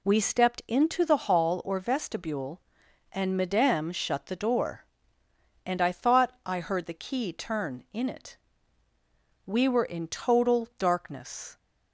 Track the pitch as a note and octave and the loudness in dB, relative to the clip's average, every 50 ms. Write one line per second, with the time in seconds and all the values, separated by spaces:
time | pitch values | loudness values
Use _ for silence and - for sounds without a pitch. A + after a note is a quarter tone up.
0 | _ G3 G#3 A3 G3+ - - - A#3+ A#3+ A#3+ - - - A3 C4+ D4+ D#4+ - - | _ 4 4 4 2 0 2 4 4 4 2 -4 -8 -2 2 2 2 2 2 0
1 | F4 D4+ D#4 A#3+ - - F#3 E3+ E3 E3 F3+ F3 - F#3+ F#3+ F#3+ F#3 A#3 B3+ D4+ | 4 4 4 2 4 2 2 4 4 2 -2 -2 -2 -4 -4 -4 -2 -2 -2 -2
2 | - - - G3 - E3 D3+ C#3 C3+ C3+ E3 - _ _ _ _ _ _ _ _ | -2 -6 -8 -6 -4 -4 -4 -4 -4 -6 -10 -12 _ _ _ _ _ _ _ _
3 | _ _ - F#3+ F#3+ F#3+ F#3 F#3 F#3 F3 G3 G#3+ C4+ C#4 G3 D#3 D#3 E3 F3 - | _ _ -6 -4 -2 0 0 0 0 0 2 2 2 2 2 0 -2 -4 -6 -6
4 | - - D#3 C#3 _ - F#3 E3+ G#3 A3 B3 A3 C3 D2+ - - _ _ _ _ | -4 -4 -4 -4 _ -8 -8 -4 -2 0 0 0 -2 -4 -6 -10 _ _ _ _
5 | _ _ _ _ _ _ _ _ _ _ _ _ _ - F#3 F3+ F3+ F3+ F3+ - | _ _ _ _ _ _ _ _ _ _ _ _ _ -6 -2 0 0 0 0 0
6 | - A#3+ B3 B3+ B3+ A#3+ _ _ _ - F#3 F3+ E3 - G3 F#3 E3 F3 E3 _ | 2 4 6 6 4 2 _ _ _ -6 -6 -6 -4 -2 -2 -2 -2 -6 -12 _
7 | - - C4+ B3+ A#3 F#3 - - - - E3 - - D3 B2+ B2 - _ - G#3+ | -8 -6 -4 -4 -4 -4 -6 -8 -8 -6 -4 -4 -4 -4 -6 -10 -12 _ -6 -4
8 | B3+ B3+ - - _ - - _ _ _ _ _ _ _ _ _ _ _ _ _ | -4 -4 -6 -8 _ -20 -20 _ _ _ _ _ _ _ _ _ _ _ _ _
9 | _ _ _ _ _ _ _ _ _ F#3+ G3 A#3+ B3+ C4+ B3 B3 G#3+ - - E3+ | _ _ _ _ _ _ _ _ _ -2 0 2 2 2 2 0 0 -2 -4 -8
10 | E3 D#3+ - - - - A#3+ A#3+ A#3+ B3 A#3+ A#3+ A#3 - _ _ F#3+ F3+ F3 F3 | -6 -8 -8 -6 0 2 4 4 4 4 2 2 0 -6 _ _ 2 2 2 0
11 | - - D3 C3 - - - - - - - _ _ _ _ _ _ _ | -2 -10 -14 -14 -12 -14 -14 -14 -16 -16 -20 _ _ _ _ _ _ _